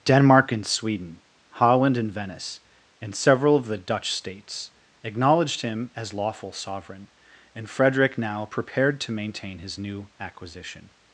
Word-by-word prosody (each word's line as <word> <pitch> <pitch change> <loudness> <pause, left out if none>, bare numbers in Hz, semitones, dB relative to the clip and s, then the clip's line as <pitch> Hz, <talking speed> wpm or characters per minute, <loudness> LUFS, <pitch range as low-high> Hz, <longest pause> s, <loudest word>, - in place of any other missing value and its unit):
Denmark 135 -1 +7
and 110 -4 -3
Sweden, 95 -6 -3 0.3
Holland 130 +2 +4
and 110 -2 -3
Venice, 100 -3 -9 0.4
and 100 -3 -11
several 140 +5 +5
of 130 -5 0
the 110 0 -4
Dutch 90 - -4
states, 95 +2 -7 0.3
acknowledged 135 +8 +2
him 115 +1 -6
as 115 -3 -9
lawful 100 -1 -6
sovereign, 95 +1 -11 0.5
and 110 -1 -12
Frederick 135 +2 +3
now 105 -2 -5
prepared 140 +2 -1
to 115 - -5
maintain 105 -3 -8
his 90 +2 -10
new 100 0 -10
acquisition. 90 -2 -14
110 Hz, 140 wpm, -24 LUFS, 100-130 Hz, 0.5 s, Denmark